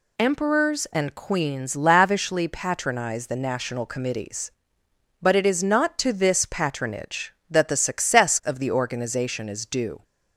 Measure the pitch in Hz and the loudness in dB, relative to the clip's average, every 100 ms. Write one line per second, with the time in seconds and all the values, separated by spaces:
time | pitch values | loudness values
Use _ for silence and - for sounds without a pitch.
0 | _ - 240 294 294 302 302 294 - 160 | _ 0 0 2 0 2 2 -2 -4 -2
1 | 143 - - 196 151 135 131 143 156 175 | -4 -6 -2 -2 0 -4 -6 2 6 8
2 | 190 202 - 180 165 - 185 180 139 123 | 8 2 -2 -2 -4 -4 -4 -4 -4 -4
3 | 117 117 120 123 131 123 - 123 113 139 | -4 -6 -6 -4 -4 -4 -6 -6 -6 -6
4 | 127 113 - - - _ _ _ _ _ | -4 -4 -6 -10 -10 _ _ _ _ _
5 | _ _ 180 196 196 175 196 214 330 - | _ _ 2 4 2 0 2 2 2 0
6 | 262 196 190 180 - - 151 - 120 107 | -2 2 2 2 -2 -2 -4 -2 -6 -6
7 | - - - _ _ 160 151 143 - - | -10 -10 -12 _ _ 2 2 0 -2 -2
8 | - 233 180 - - 131 131 123 123 120 | 4 4 4 0 -4 -4 -2 0 -2 -4
9 | 120 127 123 - 107 104 - 131 113 67 | -4 -4 -4 -6 -8 -8 -6 -4 -4 -6
10 | _ _ _ | _ _ _